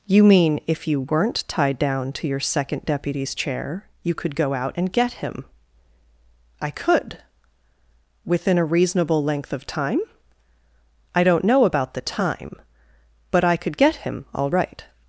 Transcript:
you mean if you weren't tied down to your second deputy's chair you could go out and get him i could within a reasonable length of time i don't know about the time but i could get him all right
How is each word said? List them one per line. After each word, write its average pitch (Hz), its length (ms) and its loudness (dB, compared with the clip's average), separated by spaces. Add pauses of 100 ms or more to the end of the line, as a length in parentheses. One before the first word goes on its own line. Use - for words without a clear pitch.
you 202 180 6
mean 180 440 6
if - 200 -2
you 147 140 0
weren't 156 480 -2
tied 139 300 0
down 135 360 -2
to - 140 -6
your 139 120 -2
second - 460 -4
deputy's 139 480 -4
chair 135 520 -8 (160)
you 170 120 -4
could 147 220 -6
go 139 180 -2
out 131 220 -4
and 185 160 -2
get 240 220 0
him - 300 -10 (1200)
i 147 80 -6
could - 480 0 (1080)
within 175 320 2
a 170 60 2
reasonable 165 600 2
length 147 280 -4
of 131 140 -6
time 156 340 -4 (1120)
i 175 100 2
don't 175 200 4
know 254 200 4
about 147 300 0
the 127 80 -6
time - 500 -6 (800)
but 175 120 4
i 175 120 2
could 165 220 -6
get 302 180 4
him 120 380 -8
all 139 160 -2
right - 340 -2 (240)